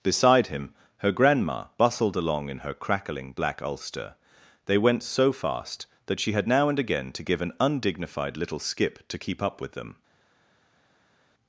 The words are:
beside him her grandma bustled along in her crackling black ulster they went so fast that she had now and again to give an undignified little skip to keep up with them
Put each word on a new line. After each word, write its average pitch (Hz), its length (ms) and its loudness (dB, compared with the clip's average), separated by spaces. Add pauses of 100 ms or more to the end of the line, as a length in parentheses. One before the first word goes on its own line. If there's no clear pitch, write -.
beside 127 440 6
him 69 260 -8 (240)
her 101 140 0
grandma 101 540 2 (120)
bustled 110 380 2
along 76 340 -2
in 67 100 -8
her 71 140 -8
crackling 71 600 -4
black 76 280 -2
ulster 67 540 -8 (500)
they 101 140 4
went 120 240 4
so 135 280 2
fast - 540 -6 (220)
that 98 120 -2
she - 120 -2
had 104 180 0
now 139 220 4
and 143 100 0
again 76 320 -2
to - 120 -12
give 85 180 0
an 87 180 -2
undignified 87 760 -2
little 78 240 -4
skip - 480 -4
to 87 100 -8
keep 95 240 -6
up 98 160 -4
with 67 140 -10
them 57 240 -12 (1500)